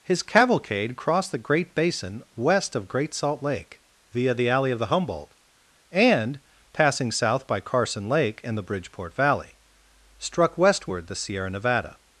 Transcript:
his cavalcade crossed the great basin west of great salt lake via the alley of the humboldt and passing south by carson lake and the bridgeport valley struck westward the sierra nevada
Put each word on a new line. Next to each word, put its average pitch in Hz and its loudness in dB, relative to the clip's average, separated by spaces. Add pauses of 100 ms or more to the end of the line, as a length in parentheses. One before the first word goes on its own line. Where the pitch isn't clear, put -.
his 180 0
cavalcade 127 0
crossed 180 -2
the 143 -6
great 151 -2
basin 123 -2 (120)
west 170 0
of 104 -4
great 143 -2
salt 147 -4
lake - -6 (300)
via 123 2
the 120 2
alley 131 2
of 117 -2
the 113 -2
humboldt 101 -2 (560)
and 156 2 (340)
passing 139 4
south 120 2
by 104 0
carson 110 -2
lake 131 0
and 110 -4
the 104 -4
bridgeport 90 -8
valley 131 0 (600)
struck - 0
westward 165 2
the 98 -8
sierra 95 -4
nevada 104 0 (220)